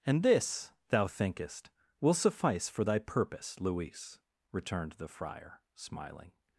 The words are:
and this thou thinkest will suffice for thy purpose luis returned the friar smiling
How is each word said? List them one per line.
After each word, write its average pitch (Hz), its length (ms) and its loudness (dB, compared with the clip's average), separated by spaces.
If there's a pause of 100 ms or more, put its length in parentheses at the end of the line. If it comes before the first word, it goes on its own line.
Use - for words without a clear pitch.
and 147 180 4
this - 480 2 (180)
thou 104 180 4
thinkest - 600 -4 (300)
will 156 160 4
suffice 131 540 2
for - 140 -2
thy 107 160 4
purpose - 640 -2
luis 87 600 -4 (320)
returned 87 420 -4
the 80 140 -10
friar - 540 -10 (120)
smiling - 580 -12 (260)